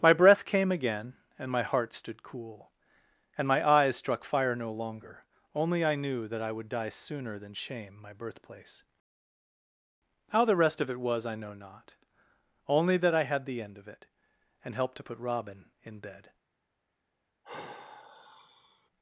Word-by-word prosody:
My 165 0 +10
breath 190 +4 +9
came 195 -1 +2
again, 120 -8 -3 0.2
and 130 - -8
my 125 -1 +1
heart 115 0 -1
stood 115 0 -8
cool, 115 -5 -14 0.7
and 150 -2 -1
my 135 +2 +3
eyes 145 -3 +6
struck - - -2
fire 130 -4 0
no 115 -2 -6
longer. 110 -1 -10 0.3
Only 165 +2 0
I 155 - +3
knew 135 -6 -4
that 110 0 -6
I 110 0 -4
would 110 0 -9
die 115 -2 -4
sooner 120 -1 -6
than 100 0 -15
shame 105 -1 -9
my 105 0 -17
birthplace. 110 +2 -14 1.5
How 220 +2 +4
the 215 -4 +4
rest 160 -3 +3
of 145 - -1
it 125 -1 -5
was 120 -1 -2
I 115 - -5
know 105 -1 -11
not; 100 -2 -20 0.7
only 165 +6 +4
that 175 -1 +3
I 160 -2 +3
had 140 -1 -2
the 125 -3 -6
end 100 -2 -13
of 100 +1 -21
it, 105 - -19 0.6
and - - -9
helped 130 0 -3
to - - -14
put 120 -1 -12
Robin 115 -6 -6
in 110 -2 -16
bed. - - -16
120 Hz, 165 wpm, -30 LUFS, 110-150 Hz, 1.5 s, My